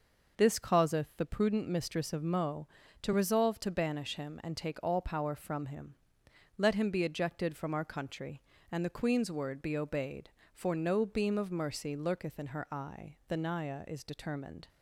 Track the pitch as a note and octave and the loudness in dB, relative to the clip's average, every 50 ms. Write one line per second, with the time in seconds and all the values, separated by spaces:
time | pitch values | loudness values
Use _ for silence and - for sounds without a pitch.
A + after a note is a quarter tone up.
0 | _ _ _ _ _ _ _ - G#3 A3+ - - - - F#3 E3+ E3 D3+ E3+ D#3 | _ _ _ _ _ _ _ 6 6 6 6 2 0 6 6 6 8 6 4 0
1 | D3+ - - - E3 - - - G#3 G#3+ G#3 A3 F#3 - F3 E3+ - - - E3 | 0 -2 -2 -4 -4 -4 2 2 2 4 4 2 0 0 0 0 -2 0 -2 -2
2 | D3+ - - D3+ D3+ E3 F3 F#3 E3+ D3 D3 D#3 D#3 _ - - - - - - | -2 -2 -4 -2 -2 0 0 2 0 0 -2 -4 -10 _ -18 -20 -20 -20 -18 -6
3 | - - G3 G3+ G3 F3+ A3 A3+ A3+ A3+ A3 - - G3+ E3+ F3+ E3 D#3 D3+ D3 | -2 2 2 2 4 4 4 4 4 4 2 0 -4 -2 0 2 0 0 0 -2
4 | C#3 - - - C#3+ D3 D#3 - - - D#3+ - - D#3+ D3+ - - E3+ F3 F3+ | -4 -6 -6 -6 -8 -8 -10 -10 -6 -6 -6 -4 -4 -6 -6 -2 0 0 0 0
5 | F3 - F3 D#3 D3 D3 D3 - - - D#3 D3 D3 C3+ C#3+ D3 D3 C#3+ C#3 _ | 0 -2 -2 0 0 -2 -2 -4 -6 -6 -4 -4 -4 -6 -8 -10 -12 -14 -16 _
6 | _ _ _ _ _ - _ - - _ _ - G3 G#3+ G#3 G3+ A3 G#3 F#3 F#3 | _ _ _ _ _ -20 _ -20 -20 _ _ 2 4 4 4 4 0 2 2 2
7 | E3+ E3 D#3 - F3 E3+ - - F3+ E3 D#3 - - D#3 D#3 D3+ D#3+ - - D#3 | 0 0 0 0 -2 -2 0 -2 -2 -2 -2 -2 -4 -2 -2 -2 -2 -4 -6 -8
8 | C#3 C3+ - - C3+ C#3 D3 - _ _ _ - _ - E3+ E3+ E3+ F3 _ - | -8 -8 -10 -10 -10 -10 -12 -14 _ _ _ -20 _ -6 -2 -2 -2 -2 _ 0
9 | - A#3+ B3 B3 A3+ F#3 E3 D3+ C#3 C3+ C3+ C#3 - D#3 D3+ D3 D3+ D3 - D3 | 2 4 4 4 2 0 -2 -2 -2 -2 -4 -4 -4 -2 -2 -2 -2 0 -2 -2
10 | C3+ C#3 C#3+ C3+ C3+ - _ _ - _ _ - - F#3 E3+ D#3+ D#3+ E3+ F#3 G#3+ | -2 -2 -6 -12 -14 -16 _ _ -20 _ _ -4 -2 0 0 2 2 2 4 2
11 | A3+ G3 - A3 G#3 G#3 G#3 G#3 G#3 F#3 F3+ E3+ D#3 D3 C#3 - - D3 C#3+ C#3+ | 2 2 2 0 2 2 2 0 0 0 -2 -2 -2 -2 -4 -4 -6 -4 -4 -2
12 | D3+ E3+ F#3 - - D#3 - - F#3 B2+ B2+ D3+ - _ D3+ C#3 C#3 D3 - - | 0 -2 -2 -2 -4 -8 -6 -6 -8 -6 -6 -6 -6 _ -6 -8 -8 -8 -10 -12
13 | - - D3 _ _ _ E3+ D#3+ D#3+ E3 F3 E3+ D#3 C#3+ C#3 C#3+ - - D#3 C#3 | -14 -16 -18 _ _ _ -2 0 0 0 0 -2 -2 -4 -6 -6 -8 -8 -10 -10
14 | - - D3 - - D#3+ D3 C#3+ C#3 D3+ D#3+ F3 - - _ _ | -8 -10 -12 -8 -6 -6 -6 -4 -6 -10 -12 -14 -16 -18 _ _